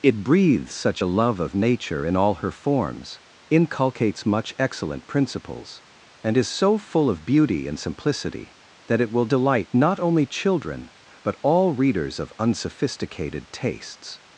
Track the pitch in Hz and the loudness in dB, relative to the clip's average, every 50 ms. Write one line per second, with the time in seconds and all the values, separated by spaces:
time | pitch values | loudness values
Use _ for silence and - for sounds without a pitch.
0 | - 139 113 107 92 110 151 196 196 170 123 80 65 - - - - 117 92 - | 6 4 4 4 2 2 4 6 6 4 4 2 0 -6 -12 -2 -2 -2 0 0
1 | 101 90 90 104 113 120 113 90 82 76 - 101 101 117 123 110 - - 85 71 | 0 0 2 2 2 2 0 -2 -4 -2 0 0 2 2 0 0 -2 -6 -6 -4
2 | 71 82 92 92 98 104 101 - - 95 - - - 143 143 131 98 67 60 - | -2 0 2 2 2 2 0 0 -4 -6 -6 -4 -2 -2 0 0 -2 -4 -6 -10
3 | - - - - - - - - - - 151 165 170 - - - 131 131 - - | -14 -16 -18 -20 -20 -20 -20 -20 -4 2 4 4 4 2 0 -2 -2 -2 0 0
4 | 123 107 95 - - 107 101 110 113 - - - 131 131 - - - 78 71 65 | 0 0 0 0 0 0 0 0 -2 -4 -4 -4 -4 -4 -2 -6 -6 -6 -6 -8
5 | - - - 143 139 - - - - - 65 58 - - - - - - - - | -10 -4 0 0 0 0 -4 -10 -10 -10 -12 -12 -14 -16 -20 -20 -20 -20 -20 -20
6 | - - - - - 110 110 127 117 - - - 190 196 214 208 208 - - 165 | -20 -20 -20 -4 -2 2 2 2 0 0 -2 0 2 2 2 0 -2 -2 0 2
7 | 151 127 95 78 78 113 131 151 156 123 95 73 65 71 78 - - - - - | 2 2 0 -2 -2 2 4 4 4 4 0 -2 -2 -6 -8 -6 -6 -8 -8 -4
8 | - 151 139 - - 82 - - - - - - - - - - - - 117 113 | -4 -4 -4 -2 -6 -8 -8 -8 -16 -16 -20 -20 -20 -20 -20 -20 -4 -2 0 0
9 | 123 104 110 120 120 110 139 131 127 139 135 113 87 - - 123 139 170 196 - | 2 2 2 0 2 2 2 2 4 2 2 2 0 2 2 4 4 4 2 0
10 | 175 170 170 160 143 - - - - 196 190 151 - 80 69 64 64 60 - - | 0 0 2 2 0 0 -4 -2 0 0 0 0 -2 -6 -8 -8 -10 -16 -20 -20
11 | - - - - - 107 98 - - 139 160 180 190 185 143 113 135 139 107 90 | -20 -20 -20 -6 -4 -4 -4 0 0 2 4 4 2 2 2 2 2 2 2 0
12 | 73 67 - - 76 - - - 110 117 107 - - - - - 147 131 - - | -2 -4 -4 -6 -8 -8 -4 0 0 0 0 0 -4 -10 -4 -4 -4 -4 -2 -6
13 | 104 - - - 80 71 67 71 67 - - - - 117 67 - - - - - | -8 -8 -6 -8 -8 -6 -6 -8 -10 -12 -12 -6 -4 -4 -6 -6 -12 -18 -18 -18
14 | - - - - - - - | -18 -18 -18 -20 -20 -20 -20